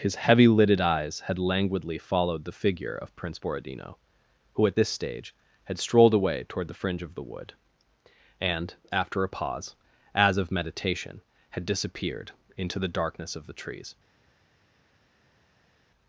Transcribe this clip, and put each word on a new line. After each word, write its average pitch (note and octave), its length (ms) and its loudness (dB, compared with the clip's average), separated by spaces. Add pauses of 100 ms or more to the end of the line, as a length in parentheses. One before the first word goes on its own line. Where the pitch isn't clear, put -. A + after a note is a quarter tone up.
His G2+ 140 -2
heavy A#2+ 320 8
lidded G#2 340 6
eyes D#2+ 460 -2
had F#2 100 -2
languidly F#2 600 -2
followed F2 460 -2
the E2+ 140 -12
figure E2+ 360 -2
of - 200 -12
Prince E2 220 -10
Borodino, C2+ 640 -10 (560)
who G#2+ 120 4
at F#2+ 120 2
this - 160 2
stage - 440 -8 (300)
had F#2 140 -6
strolled A#2 340 8
away F2 380 2
toward F2 180 -4
the - 60 -12
fringe F2 320 -4
of E2 100 -14
the D2 80 -10
wood; A1 320 -12 (880)
and, F2 340 -2 (180)
after F#2+ 300 -2
a F#2+ 60 0
pause, - 480 -8 (360)
as G2+ 240 4
of F#2+ 140 -2
meditation, F2 680 -4 (300)
had F#2 140 -6
disappeared E2+ 680 -6 (240)
into F#2 240 -6
the F#2 80 -2
darkness E2 480 -4
of D#2 100 -14
the - 80 -14
trees. - 400 -12 (2250)